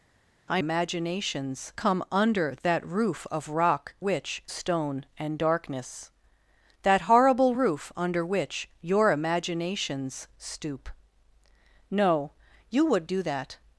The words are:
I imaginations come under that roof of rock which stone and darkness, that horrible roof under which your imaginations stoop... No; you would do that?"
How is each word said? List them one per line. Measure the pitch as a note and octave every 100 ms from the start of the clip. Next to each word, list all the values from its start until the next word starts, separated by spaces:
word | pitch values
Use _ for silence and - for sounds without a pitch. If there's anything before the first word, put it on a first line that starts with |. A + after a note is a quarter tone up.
| _ _ _ _ -
I | F3
imaginations | D#3 E3 E3+ F3+ E3+ F#3 - D3 C3+ C3+ - -
come | G#3+ F#3 -
under | F#3+ A3 G3+ D3+ B2
that | F3 E3 D#3+
roof | F3+ A3+ D3 -
of | D#3 D3
rock | D#3 E3+ D3 - _
which | G3 D#3+ - - -
stone | - - E3+ D3 C3+ C#3 -
and | D3+ D#3
darkness, | D#3+ E3 - C3+ B2 - - _ _ _ _ _ _ _
that | G3 F#3+ F3
horrible | A#3 C4+ B3 C4
roof | A#3+ B3 D3 - -
under | F3 F3 E3+
which | G3 C#3+ - - _
your | E3 G3+ G#3+
imaginations | D3 D#3+ E3+ E3+ E3 E3+ G3+ - C#3 C3 - - -
stoop... | - - D#3 C3+ - - _ _ _ _ _ _ _ _ _
No; | G3 G3 D#3+ C#3+ _ _ - _
you | A#3+ D#4+
would | G3+
do | D#3+ F#3+
that?" | E3+ C#3 - - _